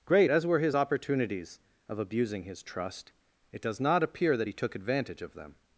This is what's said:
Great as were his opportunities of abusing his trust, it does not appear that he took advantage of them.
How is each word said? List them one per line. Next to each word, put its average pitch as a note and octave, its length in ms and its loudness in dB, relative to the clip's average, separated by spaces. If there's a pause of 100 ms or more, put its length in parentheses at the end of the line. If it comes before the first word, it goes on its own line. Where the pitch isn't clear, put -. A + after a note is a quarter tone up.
Great F3 260 6
as D#3+ 180 2
were E3+ 140 4
his D3 160 2
opportunities C3 840 0 (300)
of G#2 100 -6
abusing G#2 440 -2
his F#2 200 -12
trust, - 500 -10 (380)
it - 120 -12
does A2 180 -4
not D#3+ 220 2
appear D#3 340 0
that A2 120 0
he G#2 60 -6
took - 220 -4
advantage G#2+ 480 -4
of E2+ 120 -12
them. D2+ 200 -16 (240)